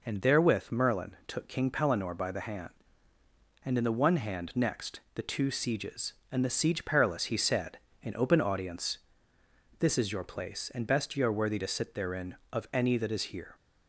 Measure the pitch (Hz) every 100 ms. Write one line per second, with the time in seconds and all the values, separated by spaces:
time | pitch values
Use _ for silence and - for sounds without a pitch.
0 | - 104 127 151 170 104 - 120 127 98
1 | 87 - - - - - 131 - 147 113
2 | 90 87 92 92 113 101 87 _ _ _
3 | _ _ _ _ _ _ 135 123 117 113
4 | 147 175 107 92 87 123 120 - - -
5 | _ - - - 139 - 127 110 98 -
6 | - - _ 127 127 - 160 170 - 147
7 | 113 82 - 110 - 110 80 - _ _
8 | 120 104 131 165 101 95 92 85 - -
9 | _ _ _ _ _ _ _ - - -
10 | 101 98 90 - 95 101 - 127 113 139
11 | - 143 120 107 107 104 92 - 113 -
12 | 92 92 90 95 _ 117 - 131 123 120
13 | 110 107 - 92 - - _ _